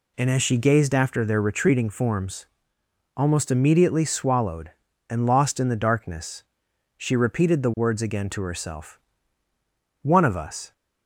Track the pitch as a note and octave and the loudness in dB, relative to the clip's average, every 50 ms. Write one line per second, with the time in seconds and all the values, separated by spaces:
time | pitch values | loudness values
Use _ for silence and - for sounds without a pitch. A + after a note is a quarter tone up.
0 | _ _ _ - B2 B2+ C3 C3 - - C3 A#2+ A#2+ C#3 C#3+ D3+ D3 C3+ C#3 C3 | _ _ _ -4 -2 0 0 0 0 0 0 2 4 4 4 4 4 2 2 0
1 | C3 B2 - B2 A2+ G#2+ A2 G#2+ G#2 G#2 G2 - - - C#3 B2 A#2 G#2+ - - | 0 0 0 -2 0 0 0 2 0 0 -2 0 2 2 2 2 0 -4 -2 -2
2 | B2+ A#2+ G#2+ G2 F#2 F#2+ - - - _ _ _ _ _ _ _ _ _ _ _ | -2 0 0 -2 -4 -6 -8 -12 -18 _ _ _ _ _ _ _ _ _ _ _
3 | _ _ _ - C#3+ D3 D3+ D3 - - C3 B2+ C3 D3 D#3+ E3+ F3+ D#3 C3 D#3+ | _ _ _ -2 2 2 2 2 0 0 0 2 4 4 6 4 4 4 2 -2
4 | D#3+ - - - - C3 B2+ B2+ A2+ F#2+ E2 E2 D#2+ E2 _ _ _ _ _ _ | -2 -2 -4 -4 -2 0 0 0 -2 -4 -6 -10 -14 -16 _ _ _ _ _ _
5 | _ _ A#2 A#2 A#2+ A#2+ B2 C3 C#3+ C3+ - - C3 B2+ A#2+ G#2+ A2+ A2 A#2 A2 | _ _ -4 0 2 4 4 4 2 2 -2 -2 -2 -2 0 0 0 0 0 0
6 | _ - E2+ D#2+ - - - - _ _ _ _ _ _ _ _ _ _ _ _ | _ -10 -10 -10 -10 -14 -16 -18 _ _ _ _ _ _ _ _ _ _ _ _
7 | - - C3 A#2+ B2 A2+ - - F3 E3 E3+ D3 B2+ B2 A2+ A2+ A#2 A#2 A2+ G#2+ | -6 -2 0 0 0 0 2 0 0 2 0 0 0 -2 -2 0 -2 -2 0 -2
8 | A#2 G#2+ A2 G2+ G2+ G2 - G#2+ F#2+ F2+ E2+ - - F2+ D#2+ D2+ - - - _ | -4 -4 -4 -4 -6 -6 -6 -6 -6 -6 -6 -8 -8 -10 -10 -12 -14 -18 -20 _
9 | _ _ _ _ _ _ _ _ _ _ _ _ _ _ _ _ _ _ _ _ | _ _ _ _ _ _ _ _ _ _ _ _ _ _ _ _ _ _ _ _
10 | - C3+ E3+ F#3+ F3 B2+ F#2 F2 D2+ - - - - - _ _ _ _ _ _ | -2 2 4 4 4 2 0 -2 -8 -10 -12 -16 -16 -18 _ _ _ _ _ _
11 | _ | _